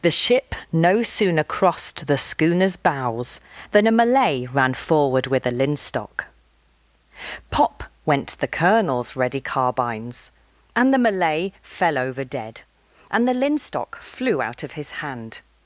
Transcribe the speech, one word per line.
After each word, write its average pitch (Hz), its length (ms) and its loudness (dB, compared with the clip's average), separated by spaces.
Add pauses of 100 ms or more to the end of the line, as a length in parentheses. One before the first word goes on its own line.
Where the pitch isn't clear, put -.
The 170 100 4
ship - 440 2 (160)
no 175 320 4
sooner 175 400 2
crossed - 640 0
the 143 100 4
schooner's 175 580 2
bows 127 640 -2 (300)
than 208 160 4
a 226 60 4
Malay 226 560 2
ran 131 260 2
forward 131 540 2
with 127 180 0
a 123 60 0
linstock. 123 760 -2 (1300)
Pop - 320 0 (200)
went - 360 -2
the 135 80 -2
colonel's 165 680 0
ready 131 260 -2
carbines, 123 920 -4 (440)
and 254 160 2
the 269 60 2
Malay 185 540 0 (100)
fell 160 380 0
over 127 240 -4
dead, 117 380 -10 (500)
and 240 160 2
the 254 60 0
linstock 269 640 -2
flew 226 440 -4
out 113 220 -6
of 143 80 -10
his 147 200 -10
hand. 120 500 -10 (240)